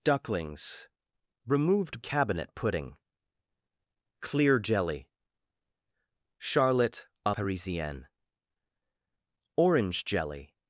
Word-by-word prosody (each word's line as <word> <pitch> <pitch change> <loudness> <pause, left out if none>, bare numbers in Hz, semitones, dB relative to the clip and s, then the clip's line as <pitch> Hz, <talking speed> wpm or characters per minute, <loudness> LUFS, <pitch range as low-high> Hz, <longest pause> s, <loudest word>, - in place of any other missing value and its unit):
Ducklings, 105 - 0 0.6
removed 150 - +2
Cabinet 125 - -1
Pudding. - - -3 1.2
Clear 140 -3 +4
Jelly. 95 -9 -1 1.3
Charlotte 125 -3 +2 0.2
a 105 - +3
Parisienne. 90 -8 -4 1.5
Orange 155 - +4
Jelly. 75 0 -4
105 Hz, 60 wpm, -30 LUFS, 85-140 Hz, 1.5 s, Clear